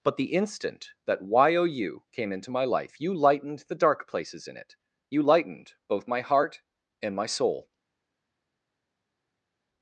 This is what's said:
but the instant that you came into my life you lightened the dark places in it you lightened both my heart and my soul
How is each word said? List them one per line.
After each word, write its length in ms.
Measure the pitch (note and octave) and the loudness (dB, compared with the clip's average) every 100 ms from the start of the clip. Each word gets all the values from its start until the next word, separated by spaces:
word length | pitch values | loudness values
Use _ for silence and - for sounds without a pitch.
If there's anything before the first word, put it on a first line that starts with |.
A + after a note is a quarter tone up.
but 140 | D3 C3+ | 0 -2
the 160 | C3 | -2
instant 600 | E3+ G#3 - D#2 - - _ | 0 -2 -4 -8 -8 -20 _
that 160 | - F#2+ | -4 -4
you 800 | F#2+ A#2 D3 F3 F3 C3+ F2+ B1 _ | 2 4 4 4 0 -2 -6 -6 _
came 200 | - G#2 | -8 -6
into 180 | F#2+ A2 | -6 -6
my 160 | B2+ | -4
life 340 | C3 F2 C#2 - | 0 -2 -4 -8
you 140 | D#3+ | -4
lightened 520 | F#3 C#3+ C#3+ C#3+ D3 - | 4 4 4 -2 -12 -10
the 60 | |
dark 340 | E3 E3 C#3 - | 2 2 2 -4
places 380 | G2 D#2 E2+ - | -8 -8 -14 -16
in 100 | B1 | -18
it 200 | - _ _ _ _ | -20 _ _ _ _
you 120 | C#3+ | 0
lightened 520 | C#3+ E3+ F#2 D#2+ - _ _ | 4 4 4 -14 -18 _ _
both 200 | G2+ G#2+ | -4 -2
my 140 | B2 | -6
heart 400 | A#2+ C#3 D#3+ - _ _ _ _ | 2 2 2 -6 _ _ _ _
and 120 | G#2+ | -6
my 120 | G2 A2 | -4 -4
soul 440 | - A#2+ C#2+ - _ _ _ _ _ _ _ _ _ _ _ _ _ _ _ _ _ _ _ _ _ | 0 0 -2 -10 _ _ _ _ _ _ _ _ _ _ _ _ _ _ _ _ _ _ _ _ _